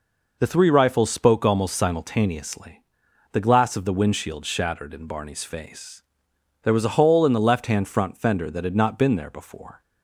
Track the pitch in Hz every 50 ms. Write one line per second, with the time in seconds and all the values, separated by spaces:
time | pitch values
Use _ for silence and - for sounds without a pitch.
0 | _ _ _ _ _ _ _ _ 127 - - 165 185 170 147 143 131 123 - 120
1 | 110 - - - - 120 113 107 - 107 101 98 95 92 - - 104 90 85 80
2 | - - - 120 107 95 82 73 71 - - - - - - _ _ _ _ _
3 | _ _ _ _ _ _ - 110 98 113 123 123 123 117 - 110 90 101 92 92
4 | 104 104 101 - - - 78 73 65 - - - 90 82 82 - - 73 78 76
5 | 80 78 78 76 73 73 71 - - - - 82 76 - - - - - - -
6 | _ _ _ _ _ _ _ _ _ _ _ _ _ 113 113 113 107 110 - -
7 | 151 156 165 165 160 143 120 110 107 117 123 120 - - 110 101 98 - - 113
8 | 98 87 - _ - 117 104 87 85 78 76 87 87 92 90 107 110 110 - -
9 | 135 139 120 82 73 71 - 76 - - - - - - - - _ _ _ _